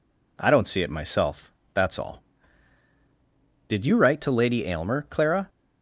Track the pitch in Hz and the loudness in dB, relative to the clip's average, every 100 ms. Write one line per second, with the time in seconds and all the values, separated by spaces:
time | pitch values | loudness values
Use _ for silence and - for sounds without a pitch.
0 | _ _ _ - 107 135 101 98 85 78 | _ _ _ -4 2 2 2 -2 -4 -4
1 | 76 - 78 - - _ _ - 92 - | -4 -2 -2 -4 -20 _ _ -2 -2 -2
2 | 50 - _ _ _ _ _ _ _ _ | -8 -14 _ _ _ _ _ _ _ _
3 | _ _ _ _ _ _ _ 107 123 233 | _ _ _ _ _ _ _ -2 2 4
4 | 135 151 - 120 120 120 92 82 87 139 | 4 2 0 2 2 0 -2 -4 -4 -4
5 | - - 156 185 190 _ _ _ | -4 -2 0 0 -4 _ _ _